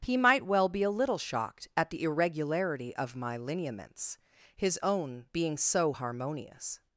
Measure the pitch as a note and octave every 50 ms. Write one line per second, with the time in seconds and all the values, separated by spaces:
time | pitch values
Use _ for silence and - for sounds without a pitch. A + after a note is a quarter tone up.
0 | - - B3 B3+ B3+ B3 C4 C#4 - F3+ G3+ G3 F#3+ F#3 F3+ G3+ G3 G3+ G#3 G#3+
1 | C4 C4+ A3 D#3+ - - - A#2 A2+ - - - - - _ D#3+ E3 D#3+ - -
2 | - D#3+ D3+ D3+ E3+ F3 D#3 D3+ D3+ D3 D#3 F3 F#3+ F3+ D3+ B2+ B2 B2 - -
3 | C3+ B2 B2 B2+ B2 A#2+ A#2+ A#2+ A#2+ C3 D#3 F#3 E3+ C#3 A2+ G2+ D#2 - _ -
4 | - - - _ _ _ _ _ - - _ - - F#3+ E3+ - - F#3+ G3+ F#3+
5 | D#3+ C3+ B2 B2 A#2+ _ - E3 E3 D#3+ D3+ D3 - - - F#3 E3+ D3+ C3+ -
6 | C3 A#2+ A#2+ A#2+ B2+ C#3+ D#3 C3+ G#2+ - - - - - - - _ _ _